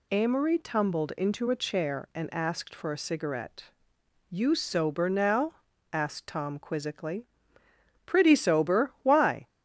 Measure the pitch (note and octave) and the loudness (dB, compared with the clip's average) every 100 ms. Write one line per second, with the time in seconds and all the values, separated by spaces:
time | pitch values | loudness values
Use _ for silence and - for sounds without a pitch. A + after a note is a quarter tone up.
0 | _ G3+ A3+ C4 D4+ E4 - A3 G3+ E3 | _ 0 0 0 0 -2 0 0 0 0
1 | D3+ - G3 G#3 A#3+ B3 - F#3+ D3+ C#3 | -4 -2 -2 -2 -2 -2 -2 -2 -2 -4
2 | - D#3 E3 E3 D#3+ E3 - - D#3+ D3 | -8 -8 -6 -4 -4 -4 -10 -10 -8 -6
3 | - D#3+ D3+ B2+ G2 - - _ _ _ | -6 -6 -4 -6 -8 -16 -20 _ _ _
4 | _ _ _ F3 B3+ D#4+ - F3 D#3 D3 | _ _ _ -2 0 0 0 0 0 0
5 | F3+ G3 G3+ A3 D#4 _ _ _ _ D#3+ | 0 2 2 2 -2 _ _ _ _ -4
6 | D3+ - - D#3+ D3 C#3+ - D#3 D3 - | -4 -6 -10 -6 -6 -8 -6 -6 -6 -8
7 | D#3 F#3+ A#3+ _ _ _ _ _ _ _ | -8 -8 -10 _ _ _ _ _ _ _
8 | - F#4 E4 D4 - D#3 D#3+ G3 C#4 _ | 0 4 6 6 6 2 4 2 0 _
9 | B3+ D4+ G#3 A#2+ - _ | 4 4 4 0 -12 _